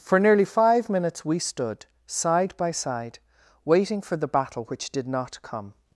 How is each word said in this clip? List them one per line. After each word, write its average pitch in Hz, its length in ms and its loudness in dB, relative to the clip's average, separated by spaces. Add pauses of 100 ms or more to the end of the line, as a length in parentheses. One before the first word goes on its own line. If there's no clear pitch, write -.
For - 180 2
nearly 208 260 6
five 226 440 2
minutes 175 340 -2
we 160 160 0
stood, 117 460 -6 (200)
side 175 520 -2
by 170 140 -2
side, 120 480 -8 (440)
waiting 190 380 2
for - 160 -6
the 151 100 -4
battle 127 380 -2
which - 240 -10
did 127 180 -6
not 127 340 -6
come. 101 320 -10 (220)